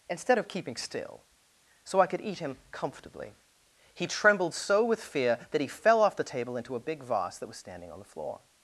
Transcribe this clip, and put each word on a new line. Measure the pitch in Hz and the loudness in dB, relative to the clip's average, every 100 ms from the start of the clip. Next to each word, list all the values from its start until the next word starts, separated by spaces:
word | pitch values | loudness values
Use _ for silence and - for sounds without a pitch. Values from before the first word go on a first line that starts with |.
| - | -8
Instead | 175 - 240 | -6 4 4
of | - | 2
keeping | 185 143 | -6 -6
still, | 113 - 117 - - _ _ _ _ _ _ | -8 -6 -8 -8 -14 _ _ _ _ _ _
so | - 190 | 0 4
I | 185 | 4
could | 202 | 2
eat | 220 170 | -4 -6
him | 151 127 - | -6 -8 -14
comfortably, | - 151 - - - 104 - _ _ _ _ _ | -6 -6 -6 -16 -12 -14 -14 _ _ _ _ _
he | - 175 | -8 -6
trembled | - 208 202 170 | 6 6 6 0
so | - - 202 | -2 2 2
with | 233 220 | 4 0
fear | - 151 123 - - | -2 0 2 2 0
that | 151 | -2
he | 131 | -2
fell | - 214 226 | 2 6 6
off | 208 - | 4 2
the | |
table | 143 135 120 120 | -6 -4 -4 -6
into | 113 123 | -6 -8
a | |
big | 131 156 | -6 -8
vase | 123 110 90 - | -2 -2 -2 -8
that | 110 | -12
was | - | -12
standing | - 90 87 | -16 -16 -14
on | 82 | -16
the | |
floor. | 101 - 76 - _ _ | -14 -10 -8 -10 _ _